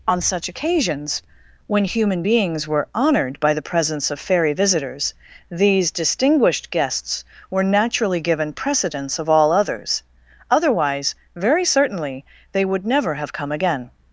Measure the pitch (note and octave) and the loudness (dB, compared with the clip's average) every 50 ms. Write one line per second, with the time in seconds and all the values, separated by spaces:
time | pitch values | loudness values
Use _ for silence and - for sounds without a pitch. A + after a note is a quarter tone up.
0 | _ - F#3 F3+ - - F#3+ E3+ - - F#3 - - D#4+ F4+ E4+ A3 F3+ D3 C#3+ | _ 0 0 2 0 -2 -4 -4 -6 -8 -10 -4 -2 0 0 0 0 0 -2 -4
1 | D3 D3+ - - _ _ - - - - - _ _ - G#3 G#3 G3+ F#3 - A3+ | -4 -6 -8 -8 _ _ -20 -20 -20 -20 -20 _ _ -2 0 0 0 0 0 0
2 | A3 G#3 F#3+ F3 E3 G3+ A3+ A#3 G3+ F3 D#3+ D#3 D3+ D3+ D3+ D3 C#3 _ - A3 | 0 0 0 0 2 2 2 2 2 0 -2 -4 -4 -2 -2 -2 -2 _ -2 0
3 | C4 D4+ D4 E3+ C#3 C3 C#3 - - D3+ D3+ D3+ - - - E3+ D#3 D#3 D#3 D3 | 2 2 2 2 0 -2 -2 0 0 2 2 0 -4 0 0 0 0 0 -4 -4
4 | - - D3 - - - F#3+ F3 E3 D3+ C#3+ E3 G3+ G3 F#3 D#3+ C#3 B2+ B2+ C#3+ | -4 -6 -6 -8 -2 0 0 2 2 0 0 0 0 0 0 -2 -2 -6 -8 -6
5 | - - - - - - - - _ _ F3 E3+ G3 G3+ G3 F#3+ F3+ D#3+ - - | -8 -8 -8 -10 -20 -20 -20 -20 _ _ -2 2 2 4 4 4 2 0 -2 -4
6 | E3 - - - B3+ C#4 D#4 D4 A#3+ F3+ D3+ - - - - E3+ C#3+ C3 - - | -4 -4 0 2 2 4 4 6 4 2 2 0 -8 -4 -2 -2 -2 -2 -2 -6
7 | - - - - - _ - - - _ F#3+ F#3+ F#3+ F#3+ G3 G3+ A3 A#3 - - | -6 -8 -10 -10 -10 _ -20 -20 -14 _ -2 0 2 2 4 2 2 2 0 -2
8 | A3+ G3 F3+ E3+ D3+ E3+ D#3+ D3+ D#3 D3+ D3 - - C4+ D4 - - E3+ D3+ C#3 | 0 0 0 0 0 0 0 0 0 -4 -4 -4 -4 -2 -2 0 -2 -2 -4 -6
9 | C#3 C3+ - - D#3 D#3+ D#3 D#3 D3+ D3+ E3 G3 G#3 E3 B2 G#2 G#2 - - - | -6 -6 -6 -4 2 4 6 6 6 6 4 2 2 0 -2 -6 -6 -6 -6 -6
10 | _ _ _ _ _ _ - _ - _ B3 D4+ E4+ D#4 A3+ F3+ D3+ C#3+ C#3 C#3 | _ _ _ _ _ _ -20 _ 0 _ 2 4 4 2 2 2 0 0 -2 -2
11 | C#3 - - _ _ _ _ F3 F3 A3 D4 F4+ F4+ - - C#4 C#4+ - G#3 F3 | -4 -6 -8 _ _ _ _ -2 0 0 2 2 0 0 2 2 2 0 -2 -6
12 | D3+ C#3 C3 C3+ - _ - - _ _ - F#3+ G3 F#3+ F#3+ F#3+ F#3 A3 B3+ D4 | -6 -6 -8 -10 -14 _ -20 -20 _ _ -2 -2 0 0 -2 -2 -2 0 0 0
13 | B3 F#3 D3 C#3 D3+ C#3 - - D3 C#3+ D3 D3+ F#3 F3+ D3+ C3 B2 B2 _ _ | 0 0 -4 -4 -6 -8 -6 -8 -6 -4 -2 -2 0 0 0 -2 -4 -12 _ _
14 | _ _ | _ _